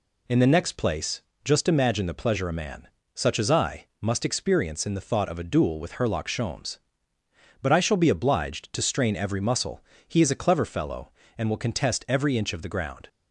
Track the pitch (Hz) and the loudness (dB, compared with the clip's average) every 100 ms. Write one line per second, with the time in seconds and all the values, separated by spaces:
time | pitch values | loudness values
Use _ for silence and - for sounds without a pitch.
0 | _ _ _ 123 127 160 175 - 98 78 | _ _ _ 4 6 4 2 -2 -2 -2
1 | - - _ _ - 147 - 156 127 104 | -6 -8 _ _ 0 2 4 4 2 0
2 | 92 82 120 101 90 82 76 65 - _ | -4 -2 -2 0 -2 -4 -8 -12 -16 _
3 | _ - 123 117 107 160 82 - _ _ | _ -2 -2 0 2 2 0 -6 _ _
4 | 107 117 - - - 185 85 78 107 98 | -4 -2 -4 -4 0 2 0 -4 -4 -6
5 | - 110 95 85 85 151 110 80 80 - | -2 -2 -2 -4 0 2 2 0 -8 -4
6 | 123 85 - - 107 57 - - _ _ | -2 -2 -4 -4 -4 -6 -10 -12 _ _
7 | _ _ _ _ _ _ - 165 175 202 | _ _ _ _ _ _ 2 2 4 4
8 | 165 90 120 107 71 - - - - - | 4 4 2 0 -2 -8 -10 -4 -4 0
9 | 117 90 98 98 101 127 - 58 _ - | 0 0 -2 -2 -2 -2 -4 -10 _ -20
10 | _ 170 156 135 - 175 113 - 73 64 | _ 2 4 2 2 2 0 -2 -4 -8
11 | 62 _ _ - 110 107 117 - - - | -12 _ _ -4 -2 -2 -2 0 -2 -2
12 | - 131 143 120 104 87 82 95 76 65 | -2 0 2 0 -2 -6 -6 -6 -6 -10
13 | - _ _ | -20 _ _